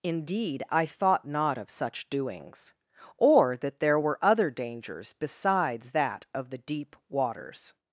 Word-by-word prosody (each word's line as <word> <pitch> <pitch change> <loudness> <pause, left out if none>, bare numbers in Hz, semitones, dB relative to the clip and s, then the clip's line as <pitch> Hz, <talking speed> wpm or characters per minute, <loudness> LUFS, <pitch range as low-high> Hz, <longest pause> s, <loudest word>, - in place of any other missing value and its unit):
Indeed, 170 0 -3
I 160 0 +3
thought 190 +5 +2
not 150 -2 0
of 105 - -12
such - - -4
doings; 135 -2 -6 0.4
or 125 0 +7
that 140 +2 -6
there 150 -1 +5
were 150 0 0
other 215 -3 +5
dangers 120 -3 -8
besides 155 - 0
that 145 -2 -1
of 135 -1 -7
the 130 - -8
deep 145 +3 -7
waters." 130 -4 -4
150 Hz, 145 wpm, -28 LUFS, 130-160 Hz, 0.4 s, or